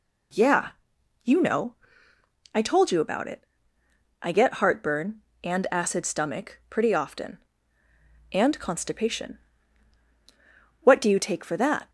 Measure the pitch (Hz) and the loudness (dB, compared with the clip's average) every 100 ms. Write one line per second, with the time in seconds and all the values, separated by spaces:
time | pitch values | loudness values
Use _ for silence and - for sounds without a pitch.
0 | _ _ _ - 254 269 - _ _ _ | _ _ _ 0 4 4 0 _ _ _
1 | _ _ - 320 302 139 226 _ _ _ | _ _ 2 2 4 0 -4 _ _ _
2 | _ _ _ _ _ - 220 359 381 175 | _ _ _ _ _ -4 2 2 4 2
3 | - - - - _ _ _ _ _ _ | 0 -4 -8 -12 _ _ _ _ _ _
4 | _ _ 170 175 247 - 190 220 151 147 | _ _ -2 2 2 2 0 0 -2 -4
5 | 185 220 _ _ 175 185 185 180 165 180 | -4 -10 _ _ -6 -4 -2 -4 -2 -4
6 | - - 151 127 - - _ - 220 170 | -4 -4 -4 -6 -12 -20 _ -2 0 0
7 | 135 - - - _ _ _ _ _ _ | -2 -10 -14 -14 _ _ _ _ _ _
8 | _ - _ 185 254 311 - 170 - - | _ -20 _ 0 2 0 -6 -6 -6 -4
9 | 220 - - - _ _ _ _ _ _ | -4 -4 -10 -14 _ _ _ _ _ _
10 | _ _ _ _ _ _ _ _ 240 269 | _ _ _ _ _ _ _ _ 4 6
11 | 214 196 - 175 - 170 269 285 - | 6 2 0 -6 -6 -2 0 -2 -4